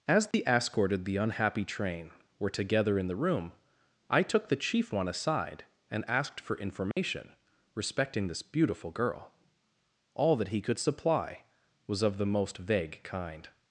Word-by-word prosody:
As 210 +1 +6
the 220 0 +1
escorted 110 -6 +3
the 100 -1 -1
unhappy 105 0 +1
train 85 -4 -5 0.3
were 100 - 0
together 105 +1 +2
in 95 - 0
the 90 -1 -3
room, 85 -1 0 0.6
I 170 - +6
took 220 +2 +1
the - - +3
chief 235 -1 0
one 95 -2 0
aside 90 - -2 0.3
and - - -2
asked - - 0
for - - -4
information - - -3 0.4
respecting 135 -7 -1
this 80 - -5
beautiful - - 0
girl. - - -2 0.8
All 160 +4 +5
that 105 -4 -2
he 110 0 0
could 100 - -1
supply - - 0 0.4
was 105 0 -1
of 105 -3 +3
the 100 - 0
most 100 -1 0
vague 90 -4 -1
kind. 85 -4 -8
100 Hz, 160 wpm, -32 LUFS, 95-115 Hz, 0.8 s, As